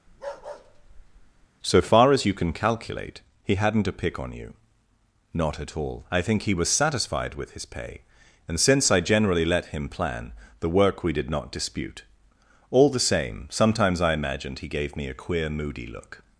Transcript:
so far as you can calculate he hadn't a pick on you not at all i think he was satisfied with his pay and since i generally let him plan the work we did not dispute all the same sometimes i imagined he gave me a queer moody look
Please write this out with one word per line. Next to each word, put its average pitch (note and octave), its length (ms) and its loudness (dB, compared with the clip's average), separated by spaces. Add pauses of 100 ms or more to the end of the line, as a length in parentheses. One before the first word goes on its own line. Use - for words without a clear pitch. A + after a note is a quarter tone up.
(1600)
so - 200 6
far A#2+ 300 8
as C#3 140 2
you G2 80 2
can E2+ 200 -2
calculate - 680 -4 (220)
he G2+ 120 0
hadn't G#2 320 2
a F#2 60 -2
pick - 260 -6
on B1+ 140 -8
you A1+ 200 -16 (800)
not D#2 260 -2
at D2 180 -10
all C2 320 -6
i F2+ 140 2
think G#2+ 200 0
he G2+ 120 0
was E2+ 140 0
satisfied G#2 640 -2
with C#2 160 -10
his - 140 -12
pay - 360 -14 (460)
and E2 120 -4
since C3+ 300 4
i F#2+ 100 6
generally F#2 460 4
let E2+ 220 0
him D2 200 -6
plan B1 460 -6 (260)
the E2+ 100 -2
work F#2+ 340 4
we E2 100 0
did C#2 160 -2
not C#2+ 220 -4
dispute - 520 -8 (680)
all C3 180 8
the A#2+ 100 -2
same C2+ 520 -2
sometimes G#2+ 500 2
i E2 120 2
imagined C#2 460 -6
he - 80 -10
gave D2 280 -4
me D2 120 -6
a C2 160 -12
queer E2 260 -2
moody D2 360 -6
look A1 380 -16 (160)